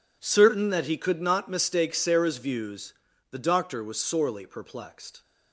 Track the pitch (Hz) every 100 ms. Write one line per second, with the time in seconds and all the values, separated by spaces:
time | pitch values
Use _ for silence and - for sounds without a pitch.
0 | _ _ - 214 214 208 208 180 139 160
1 | 185 165 180 190 196 180 - 175 165 -
2 | 170 170 170 127 131 120 107 101 - _
3 | _ _ _ 127 143 180 180 123 107 110
4 | - 165 143 104 92 - - 120 104 -
5 | - - _ _ _